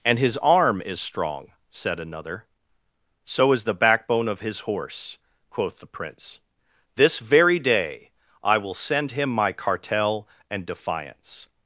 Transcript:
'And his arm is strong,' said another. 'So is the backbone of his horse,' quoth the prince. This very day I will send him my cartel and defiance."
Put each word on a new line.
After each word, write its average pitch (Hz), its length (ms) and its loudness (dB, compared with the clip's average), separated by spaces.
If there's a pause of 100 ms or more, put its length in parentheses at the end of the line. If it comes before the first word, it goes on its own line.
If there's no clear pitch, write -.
'And 120 160 4
his 123 180 2
arm 147 440 4
is 92 180 -8
strong,' 76 520 -6 (180)
said 87 300 -6
another. 82 460 -10 (800)
'So 135 260 2
is 120 120 2
the 110 100 -2
backbone 113 540 2
of 101 120 -4
his 110 220 -8
horse,' - 560 -8 (320)
quoth - 300 -4
the - 60 -20
prince. - 540 -14 (560)
This 147 240 4
very 165 400 4
day 104 520 -2 (320)
I 104 140 4
will 101 160 -4
send 143 400 -2
him 139 160 -2
my 107 220 0
cartel 107 760 -2 (220)
and 101 160 -8
defiance." - 840 -10 (180)